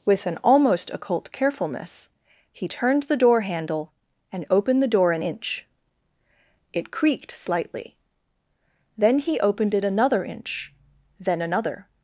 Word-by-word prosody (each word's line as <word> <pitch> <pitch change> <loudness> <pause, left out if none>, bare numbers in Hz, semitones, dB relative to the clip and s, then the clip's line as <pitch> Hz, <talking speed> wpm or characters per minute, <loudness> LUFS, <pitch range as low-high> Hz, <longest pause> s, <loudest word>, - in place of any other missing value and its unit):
With 200 -1 +2
an 170 -3 -4
almost 255 -8 +5
occult 175 -4 -5
carefulness 275 +1 -2 0.4
he - - -7
turned 270 +3 +1
the 295 +1 0
door 240 -2 +6
handle, 160 -5 -5 0.4
and 180 -4 -7
opened 205 +8 +3
the 270 - +3
door 190 -7 +4
an 165 -1 -2
inch. 225 - -5 1.1
It - - -5
creaked 310 -3 -1
slightly. 475 -1 0 1.0
Then 220 +4 +4
he 300 +3 -1
opened 205 +1 +1
it 200 -1 +1
another 210 +1 +2
inch, - - -8 0.5
then 185 -3 -2
another. 175 +6 -3
210 Hz, 135 wpm, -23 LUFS, 180-265 Hz, 1.1 s, door